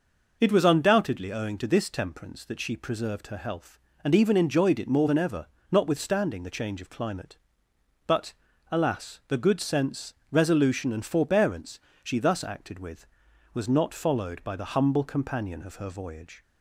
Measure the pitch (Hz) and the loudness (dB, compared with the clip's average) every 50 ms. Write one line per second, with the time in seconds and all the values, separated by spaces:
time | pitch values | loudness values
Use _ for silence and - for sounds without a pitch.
0 | _ _ _ _ _ _ _ _ 233 208 208 190 160 175 165 160 143 196 214 226 | _ _ _ _ _ _ _ _ 2 4 6 6 6 6 4 6 6 6 4 4
1 | 202 - 120 - 92 98 98 110 107 107 104 98 - 110 160 208 208 - - - | 4 0 -4 -4 -6 -6 -6 -4 -4 -4 -4 -6 -2 2 2 0 0 -2 -6 -6
2 | 104 87 82 - - 95 - - - _ 113 - - - 113 107 - - 120 104 | -6 -6 -6 -12 -16 -16 -16 -18 -12 _ -10 -10 -6 -8 -8 -8 -6 -6 -6 -4
3 | 117 110 104 101 - - 107 87 - 123 95 87 - - - _ _ _ _ _ | -4 -4 -4 -6 -8 -12 -14 -10 -8 -8 -8 -10 -12 -20 -20 _ _ _ _ _
4 | - 147 151 208 226 208 220 185 175 143 117 160 190 196 160 113 98 - 127 143 | 0 4 4 4 6 6 4 4 4 4 4 2 4 4 2 0 0 0 2 2
5 | 156 147 147 156 175 170 107 82 78 _ _ _ _ _ 180 208 - 160 147 139 | 4 4 2 2 0 0 -4 -8 -10 _ _ _ _ _ 2 2 2 2 -4 -4
6 | - - 196 196 208 165 110 90 87 90 - - 120 104 101 92 92 _ - - | -2 -2 -2 0 0 -4 -4 -6 -10 -10 -8 -6 -6 -6 -6 -8 -10 _ -8 -8
7 | 120 110 101 90 - _ - _ _ _ _ _ _ _ _ _ _ _ _ _ | -6 -6 -6 -8 -10 _ -20 _ _ _ _ _ _ _ _ _ _ _ _ _
8 | _ - 165 - - - _ _ _ _ _ _ _ _ 160 165 165 131 98 - | _ 0 0 0 0 -8 _ _ _ _ _ _ _ _ -2 0 0 0 -2 -4
9 | - - - - _ _ 143 123 113 190 208 175 - - - 143 135 139 - - | -10 -18 -20 -20 _ _ -4 2 2 2 2 2 -2 -2 0 0 0 0 -4 -8
10 | - - _ _ _ _ - 156 160 156 170 151 143 131 127 - - 131 110 110 | -16 -18 _ _ _ _ 2 2 4 4 4 4 4 4 2 0 -2 -4 -4 -4
11 | 113 - - 165 151 - 190 208 214 139 92 80 80 - - - _ _ _ _ | -6 -2 0 0 2 2 2 2 2 2 -2 -6 -12 -16 -20 -20 _ _ _ _
12 | _ - 127 117 110 160 185 - - 104 101 - _ - 95 90 92 85 80 - | _ -4 -2 2 2 2 0 0 -4 -10 -10 -12 _ -14 -14 -10 -10 -10 -12 -12
13 | - _ _ _ _ _ _ _ _ _ _ 123 107 117 131 151 165 - - - | -18 _ _ _ _ _ _ _ _ _ _ -6 0 2 2 2 2 0 -4 -2
14 | - 165 143 117 98 87 87 - - - 98 95 98 - - 135 135 139 139 143 | 0 0 0 0 -2 -6 -8 -8 -8 -10 -8 -8 -8 -2 0 2 2 4 4 2
15 | 139 - - 143 135 - - 123 107 95 85 80 85 95 - - 104 95 85 104 | -2 0 -4 -4 -4 -2 -4 -6 -4 -6 -8 -10 -12 -14 -12 -10 -10 -10 -8 -10
16 | 92 87 80 78 85 87 - - _ _ _ _ | -10 -10 -12 -14 -16 -18 -20 -20 _ _ _ _